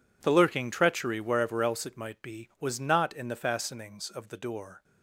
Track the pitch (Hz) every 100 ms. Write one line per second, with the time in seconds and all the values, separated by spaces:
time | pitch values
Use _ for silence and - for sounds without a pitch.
0 | _ _ 151 156 170 139 123 - 170 -
1 | 127 110 107 120 117 117 117 113 127 117
2 | 110 110 123 110 113 _ 139 120 135 165
3 | 160 147 123 117 127 117 - 120 107 101
4 | - 131 110 113 120 113 95 95 _ _